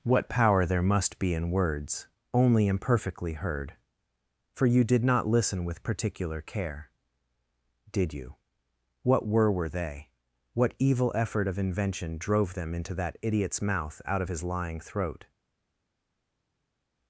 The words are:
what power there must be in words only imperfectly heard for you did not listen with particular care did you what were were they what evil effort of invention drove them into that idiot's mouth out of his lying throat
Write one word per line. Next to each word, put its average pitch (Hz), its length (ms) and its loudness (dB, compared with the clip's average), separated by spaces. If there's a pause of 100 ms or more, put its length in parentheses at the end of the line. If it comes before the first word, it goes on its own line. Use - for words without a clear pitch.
what 117 260 2
power 107 360 4
there 90 160 2
must 95 380 0
be 90 160 0
in 85 160 -2
words 78 560 -2 (260)
only 123 320 6
imperfectly 98 680 -2
heard 76 420 -6 (760)
for - 140 0
you 123 180 4
did 117 200 2
not 127 240 2
listen 107 360 0
with 85 180 -6
particular 90 600 -4
care 76 500 -8 (1000)
did 87 220 0
you 64 220 -12 (680)
what 123 240 2
were 107 260 4
were 87 180 -2
they 78 400 -6 (440)
what 120 240 2
evil 127 380 2
effort 107 320 0
of 92 100 -2
invention 95 600 -2
drove 98 360 0
them 85 220 -6
into 85 200 -6
that 85 260 -6
idiot's 107 400 -2
mouth 90 440 -2
out 95 160 -2
of 87 80 -2
his 82 140 -6
lying 87 380 -4
throat 85 460 -6 (1800)